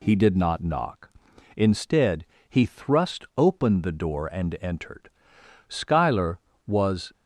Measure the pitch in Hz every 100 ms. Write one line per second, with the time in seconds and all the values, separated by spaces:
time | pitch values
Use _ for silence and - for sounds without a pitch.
0 | - 104 107 92 87 82 85 69 60 -
1 | - _ _ - _ - 110 104 - 160
2 | 120 82 - _ _ 131 120 - - 147
3 | 180 - - - 170 - 120 95 87 78
4 | 85 73 78 87 87 82 90 85 - -
5 | - _ _ _ - - _ - - 156
6 | 170 107 85 87 _ _ - 101 98 90
7 | - _